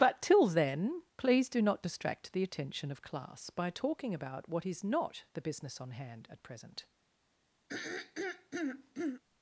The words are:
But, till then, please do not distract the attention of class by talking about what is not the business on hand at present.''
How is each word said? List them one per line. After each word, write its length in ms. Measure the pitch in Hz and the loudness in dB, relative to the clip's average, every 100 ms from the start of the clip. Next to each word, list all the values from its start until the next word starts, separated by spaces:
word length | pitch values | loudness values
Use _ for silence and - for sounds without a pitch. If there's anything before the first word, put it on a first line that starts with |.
But, 220 | 247 - | 6 4
till 260 | - 403 240 | 6 8 8
then, 540 | 165 139 143 208 349 - - | 6 4 2 -2 -2 -10 -2
please 320 | 262 254 254 | 4 4 4
do 120 | 240 | 4
not 220 | 208 - | 4 2
distract 480 | 175 - - - - | -4 -4 -4 -4 -6
the 100 | 185 | -4
attention 480 | 190 - 139 - 147 | -2 -4 -6 -6 -8
of 120 | 139 | -8
class 480 | - 147 131 - - | -8 -10 -10 -14 -10
by 200 | - 175 | -4 -4
talking 440 | - 269 320 247 | -2 -2 -2 -4
about 340 | 160 135 135 - | -4 -6 -8 -4
what 180 | 165 185 | -4 -2
is 160 | 175 | -4
not 440 | 196 302 - - - | 0 0 0 -6 -12
the 80 | - | -6
business 400 | 156 147 139 - | -6 -6 -10 -10
on 100 | 127 | -10
hand 340 | 120 135 113 - | -10 -10 -12 -16
at 100 | 117 | -20
present.'' 440 | - 117 92 - - _ _ _ _ _ _ _ _ - 311 370 370 - 392 349 _ 349 285 262 _ - 320 254 _ _ | -16 -16 -14 -16 -18 _ _ _ _ _ _ _ _ -10 -6 -8 -8 -6 -6 -6 _ -2 -2 -4 _ -4 -2 -4 _ _